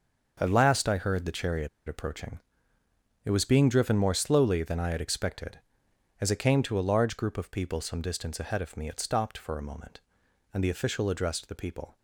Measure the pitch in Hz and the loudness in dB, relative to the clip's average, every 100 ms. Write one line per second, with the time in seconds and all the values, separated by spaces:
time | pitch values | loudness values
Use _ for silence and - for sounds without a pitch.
0 | _ _ _ - 92 107 135 135 - 98 | _ _ _ -2 2 6 6 4 0 0
1 | 101 95 85 - 90 82 73 _ - - | 0 -2 -2 -4 -2 -2 -4 _ -12 -8
2 | 78 - - 85 _ _ _ _ _ _ | -8 -8 -10 -12 _ _ _ _ _ _
3 | _ _ - 101 - 131 139 127 123 107 | _ _ 0 0 4 6 6 4 4 4
4 | 98 92 - 147 123 87 80 85 87 82 | 2 0 2 4 4 2 0 -2 0 -2
5 | 78 - 92 - - - _ _ _ _ | -4 -4 -4 -6 -12 -14 _ _ _ _
6 | _ _ 101 104 131 139 123 101 92 104 | _ _ -2 2 4 2 2 0 2 4
7 | 117 - 110 - - - 90 80 - 85 | 2 0 -4 -4 -6 -6 -4 -4 -4 -6
8 | 90 82 85 - 85 104 87 - 78 - | -4 -6 -8 -8 -6 -4 -4 -8 -8 -8
9 | - 117 110 - - 76 73 73 - - | -2 -2 -2 -8 -8 -8 -8 -10 -14 -20
10 | _ _ _ _ _ 98 92 85 127 - | _ _ _ _ _ 0 0 0 -2 0
11 | 101 87 87 - - - 87 - - _ | -2 0 -2 -4 -10 -8 -8 -8 -14 _